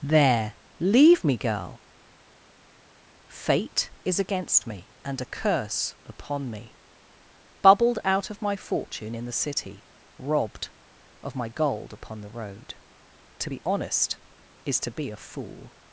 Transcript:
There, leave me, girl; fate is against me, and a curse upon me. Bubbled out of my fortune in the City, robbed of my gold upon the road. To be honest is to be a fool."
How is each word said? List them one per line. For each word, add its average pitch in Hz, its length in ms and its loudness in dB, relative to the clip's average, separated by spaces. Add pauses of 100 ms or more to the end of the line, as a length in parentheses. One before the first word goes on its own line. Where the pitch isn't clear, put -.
There, 135 520 4 (240)
leave 262 440 8
me, 139 140 4
girl; 107 460 -4 (1500)
fate - 640 -2 (120)
is 180 160 0
against 185 480 0
me, 101 220 -10 (160)
and 135 160 -4
a 123 40 -4
curse - 680 -2 (100)
upon 139 460 -6
me. 107 240 -12 (840)
Bubbled 226 420 6
out 190 260 0
of 208 120 -10
my 202 160 -2
fortune 117 580 -6
in 117 80 -6
the 120 80 -8
City, - 540 -6 (320)
robbed 135 500 -2 (560)
of 123 100 -6
my 123 140 -2
gold 113 460 -2
upon 110 260 -12
the 104 100 -12
road. 107 440 -10 (680)
To - 100 -6
be - 200 -6
honest 170 500 -2 (480)
is 139 160 -2
to - 100 -4
be 135 200 -6
a 104 80 -10
fool." 104 560 -12 (180)